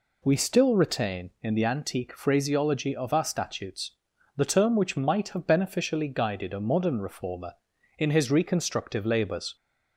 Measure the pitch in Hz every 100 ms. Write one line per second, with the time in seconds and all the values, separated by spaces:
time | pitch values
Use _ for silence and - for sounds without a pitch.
0 | _ _ 139 139 - 233 262 214 156 -
1 | 107 92 90 _ 113 110 113 139 143 127
2 | 123 - - 139 143 143 151 143 135 131
3 | 123 156 151 - 92 - 95 - - _
4 | _ _ _ - 143 190 220 220 185 -
5 | 135 196 202 180 - 165 190 - - 156
6 | 151 135 113 98 92 98 107 160 180 117
7 | 95 - 92 90 87 - _ _ _ _
8 | 151 156 120 147 180 180 - 113 - 113
9 | 110 113 98 87 - - _ _ _